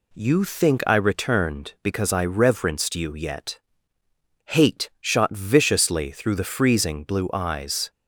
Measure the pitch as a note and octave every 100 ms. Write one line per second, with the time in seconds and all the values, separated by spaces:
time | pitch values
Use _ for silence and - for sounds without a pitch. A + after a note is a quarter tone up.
0 | _ - A2 F3 G3 - E3+ C3 - G#2+
1 | G2+ - - A2+ E2 D2 D2+ _ G2+ -
2 | G2+ F#2 F2+ F#2+ B2 A2 F2+ D2+ - F2
3 | D#2+ D2+ D#2 C#2+ - - _ _ _ _
4 | _ _ _ _ - D#3 D3 - - _
5 | - A#2+ G#2+ G2 G2 D3 - G2 - E2
6 | C#2+ - A2+ G2 F#2 - C3 A#2 F2 D2+
7 | D2 G2 F2+ G2 F2 D2 C#2+ - - _